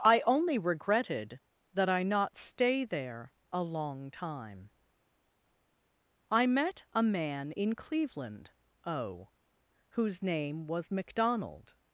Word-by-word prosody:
I 225 +1 +10
only 295 +3 +5
regretted 175 - 0 0.3
that 190 0 +3
I 185 0 +3
not 200 +1 +2
stay 255 +1 +2
there 125 - -6 0.2
a 180 - -1
long 150 -5 -5
time. 110 - -9 1.6
I 230 +3 +6
met 285 +9 +2
a 225 - +4
man 155 -9 0
in 205 +7 -1
Cleveland, 150 - -5 0.3
O., 95 0 -5 0.6
whose 210 -5 -1
name 160 -3 -2
was 170 +2 -4
Macdonald. 225 +4 -1
180 Hz, 110 wpm, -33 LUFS, 145-225 Hz, 1.6 s, I